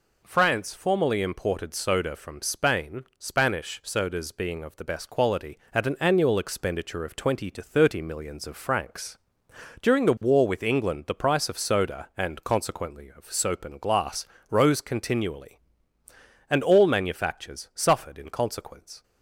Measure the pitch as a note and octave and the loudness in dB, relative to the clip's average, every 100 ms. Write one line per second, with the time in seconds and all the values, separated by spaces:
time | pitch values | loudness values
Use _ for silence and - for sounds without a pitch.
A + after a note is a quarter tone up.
0 | _ _ - - F3+ A#2 G2 - F#3 G3 | _ _ -2 2 4 2 -4 -6 -2 2
1 | D3+ G#2+ F#2+ F2+ G#2+ F2+ E2+ - - F#2 | 2 2 0 0 -2 -2 -4 -6 0 0
2 | E2 D2 - D2 - - C#3+ A2 D2+ G#2+ | 0 -8 -12 -8 -8 -2 0 0 -4 -12
3 | - _ - - C3 F2+ - - - A2+ | -14 _ -4 2 2 0 -6 -12 -4 -2
4 | F#2+ F2 D#2+ - F2+ E2 D#2 - D#2+ E2 | 0 -2 -6 -6 -6 -4 -10 -10 -8 -8
5 | - - B2 F#2+ D#2 - _ A2+ A#2+ C#3+ | -6 0 0 0 -6 -18 _ -2 -2 0
6 | E3 F#3 D3+ G2+ - - F#2+ E2+ - F2 | 2 4 4 2 -2 -4 -4 -4 -6 -8
7 | D#2+ - C3+ C3 G2 - - C#3+ D#3 F2+ | -8 -4 -2 -2 -6 -10 -2 4 4 2
8 | D#2+ D#2 D2+ D2 - C#2+ - B2+ D2+ - | -8 -8 -10 -12 -14 -10 -2 -2 -2 -12
9 | - - _ _ _ - - - A3+ C4+ | -14 -16 _ _ _ -20 -20 -2 2 4
10 | G#3+ A#2 A2+ C#3 A#2 F#2 A2 C3+ G#2 D2 | 4 2 4 6 4 2 0 0 0 -4
11 | D2 - C#3 D3 - - - G#2 F2+ C#2 | -6 -2 0 0 -2 -6 0 2 2 -4
12 | - - F2+ D#2+ - A2 - - E2+ C#2+ | -12 -6 -6 -6 0 0 0 -8 -10 -10
13 | C#2 C#2+ - - G2+ F2+ D#2 D2 G2+ G#2+ | -20 -20 -8 -4 -2 -2 -6 -8 0 0
14 | C#2+ - - - _ G#2+ D3 C#3+ - A#2+ | 0 -8 -12 -20 _ 4 4 4 -2 -6
15 | - A#2+ G2+ C#2 C2+ _ _ _ _ _ | -2 0 0 -6 -16 _ _ _ _ _
16 | _ - - _ _ C#3+ A#2+ F#3+ F#3+ G#2+ | _ -20 -20 _ _ 0 6 8 8 4
17 | F#2 - F2 - - C#2+ - - - D3+ | 0 -2 -4 -6 -14 -14 -14 -2 2 2
18 | - D2 C#2+ - A#2 - - - - - | -2 -16 -10 -4 -4 -4 -12 -20 -20 -20
19 | _ _ | _ _